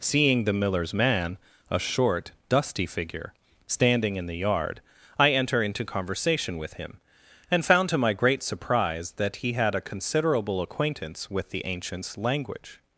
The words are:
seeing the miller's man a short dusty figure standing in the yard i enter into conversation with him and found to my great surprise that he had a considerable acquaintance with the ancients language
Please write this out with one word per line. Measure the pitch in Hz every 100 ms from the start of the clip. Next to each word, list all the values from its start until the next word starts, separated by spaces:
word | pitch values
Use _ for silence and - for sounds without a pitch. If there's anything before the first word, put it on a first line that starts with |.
seeing | - 143 143 127
the | 104
miller's | 101 101 90 85
man | 101 127 104 85 - _ _ _
a | 92
short | - - 123 87 - - _
dusty | 131 - - 87
figure | - 82 82 82 _ _ _ -
standing | - 123 120 107
in | 95
the | 87
yard | 85 98 92 76 - _ - - -
i | 143
enter | 135 127 123
into | 104 98
conversation | 107 101 92 95 165 160 - 85
with | 78
him | - 80 - _ _ - - _
and | 175
found | - 180 185
to | 160
my | 117
great | 101 123 135
surprise | - - - 123 90 82 85
that | - 101 -
he | 123
had | 120 110
a | 95
considerable | - 101 - 156 160 127 104 95
acquaintance | 85 - 151 143 - - -
with | 95 -
the | 92
ancients | - 90 - 92 - -
language | 113 147 131 - - - _